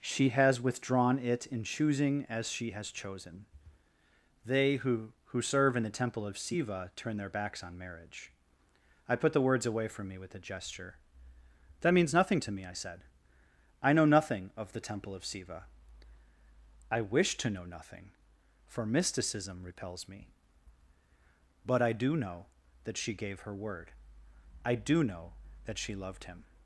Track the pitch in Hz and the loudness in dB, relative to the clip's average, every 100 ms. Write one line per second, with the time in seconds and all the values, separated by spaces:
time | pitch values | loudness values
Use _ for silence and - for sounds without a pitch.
0 | - - 135 123 135 123 127 - - 127 | -4 2 4 6 6 6 0 -2 2 4
1 | 123 135 123 120 - 120 107 - 151 139 | 6 4 2 -2 -2 -6 -4 0 2 4
2 | 143 143 - 113 113 - 117 101 104 - | 2 0 -2 -6 -4 -6 -6 -6 -10 -10
3 | 98 98 87 90 104 - - _ _ _ | -10 -10 -12 -18 -18 -20 -20 _ _ _
4 | _ _ _ _ 110 135 139 135 127 117 | _ _ _ _ 0 4 4 2 2 0
5 | 110 _ _ 123 - 139 139 123 110 - | -2 _ _ -4 2 4 6 4 -2 -2
6 | 123 110 104 98 - 175 120 95 90 - | -2 -2 -6 -8 -4 -2 -2 -6 -8 -8
7 | 117 104 98 104 104 - 87 90 92 82 | -6 -6 -4 -4 -4 -8 -12 -12 -12 -14
8 | 82 - - _ _ _ _ _ _ _ | -16 -18 -18 _ _ _ _ _ _ _
9 | - 123 160 151 131 127 117 110 110 - | -2 2 4 4 4 4 2 -2 -4 -6
10 | 95 95 95 98 - 95 - - 90 - | -10 -10 -12 -14 -10 -10 -10 -12 -14 -16
11 | _ - - - - _ - - 170 180 | _ -20 -20 -20 -20 _ -20 -2 4 4
12 | 165 170 190 175 - 98 92 90 92 87 | 6 4 4 2 0 -8 -8 -10 -10 -12
13 | - _ _ _ _ _ _ _ 135 156 | -20 _ _ _ _ _ _ _ 6 8
14 | 151 151 151 104 92 - 101 113 - 104 | 10 8 6 -6 -6 -10 -8 -8 -8 -8
15 | 101 95 - 98 87 82 - - - - | -8 -8 -8 -10 -10 -12 -14 -20 -20 -20
16 | - - - _ - - - - - 117 | -20 -20 -20 _ -20 -20 -20 -20 -4 -2
17 | 101 127 196 - 117 95 87 85 - 90 | 2 2 2 0 -4 -4 -8 -14 -16 -20
18 | 92 _ _ _ _ _ _ - 107 131 | -20 _ _ _ _ _ _ -6 0 2
19 | 185 - - 107 95 90 90 - 92 90 | 2 0 -2 -4 -8 -10 -12 -10 -10 -10
20 | - 98 - _ _ _ - _ _ _ | -12 -16 -18 _ _ _ -20 _ _ _
21 | _ _ _ _ _ _ - 123 120 110 | _ _ _ _ _ _ 0 4 4 2
22 | 123 160 101 87 98 _ _ _ - - | 0 0 -4 -8 -16 _ _ _ -10 -6
23 | - 98 104 98 - 101 107 87 - - | -6 -6 -8 -8 -10 -8 -8 -8 -12 -20
24 | - - - - - - 127 120 107 165 | -20 -20 -20 -20 -20 -6 -2 -2 2 2
25 | 131 87 87 - - - - 107 - 101 | 2 -2 -12 -18 -20 -14 -10 -8 -8 -6
26 | 95 92 - 90 - _ | -8 -10 -14 -16 -20 _